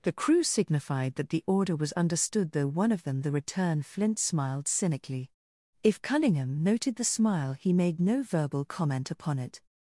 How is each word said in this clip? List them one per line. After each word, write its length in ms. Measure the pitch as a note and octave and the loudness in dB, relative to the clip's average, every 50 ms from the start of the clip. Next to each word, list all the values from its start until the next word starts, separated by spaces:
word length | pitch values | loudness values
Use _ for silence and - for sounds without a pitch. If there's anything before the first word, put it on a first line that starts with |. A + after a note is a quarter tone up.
| - | -2
The 80 | F#3 | -4
crew 340 | - - - - D#4+ F4 D#4 | -4 0 2 4 4 4 4
signified 720 | - - - F#3+ - D3+ D3 - - C#3+ C3 C3 C3 C3+ | 2 0 0 0 2 0 -2 0 -2 -2 -2 -2 -2 -2
that 120 | - C#3+ | -4 -4
the 160 | - - D#3+ _ | -2 -2 -2 _
order 300 | - F#3+ G3 G3 F#3 E3 | 0 0 2 2 0 0
was 160 | D3+ D3+ D3 | -2 -2 -2
understood, 600 | - F3+ F3 E3+ E3+ - - - - G#3+ F#3+ D#3 - | 0 0 0 0 0 -2 -2 -2 0 -2 -2 0 0
though 140 | D3+ C#3 | -2 -2
one 220 | C#3 C#3+ E3+ G#3 A#3 | 0 0 0 2 2
of 140 | A3+ F3 - | 0 0 -2
them 180 | C#3+ C3+ C3+ | -4 -4 -2
the 100 | C3+ D3+ | -2 -2
return 500 | C#3+ D3 C#3+ - - F#3+ F#3 F3 D#3 D3 | -2 -2 -4 -4 -4 -2 0 0 0 -2
Flint 360 | C#3 - - G3 G#3 A3 A3 | -4 -4 -4 -2 -2 -2 0
smiled 480 | G#3 - - F3 D#3 C3+ C3 C3+ C#3 D3 | -2 -2 -2 0 -2 -2 -2 -4 -4 -4
cynically. 640 | - - - G3+ F3 D3+ B2+ - - C3 B2+ C3 - _ _ _ _ _ _ _ _ _ _ - | -4 -4 0 0 0 -2 -2 -4 -8 -8 -8 -8 -10 _ _ _ _ _ _ _ _ _ _ 2
If 180 | A3 G3 - | 2 2 2
Cunningham 640 | - - C4 D4+ D#4 B3+ E3+ C#3 C3 B2+ C3+ D3 D#3+ | -4 -2 0 2 4 4 2 2 0 -2 -2 0 2
noted 320 | G3 A3 A#3 - C#4 A3 | 2 2 2 0 -4 -4
the 80 | - A#3+ | -2 -4
smile 480 | - - - A3 A3 G3 D#3+ C#3 C3+ | -2 2 2 2 2 2 0 0 -2
he 220 | C3+ - - F#3+ F3 | -4 -2 0 2 4
made 260 | F3+ F3 F3 E3 D#3+ | 4 4 2 2 2
no 240 | F3 G3 A#3 C#4 C4 | 2 2 2 0 0
verbal 400 | - - E3 D3 C#3+ - C#3 C#3+ | 0 0 0 0 0 -2 -4 -4
comment 480 | _ - - F3 C#3+ C3 C3 C3+ - | _ -4 -2 0 0 0 -2 -4 -6
upon 260 | D#3 _ - D#3 C#3+ C3+ | -8 _ -4 -4 -2 -2
it. 200 | B2 - - - _ _ _ _ | -4 -8 -10 -18 _ _ _ _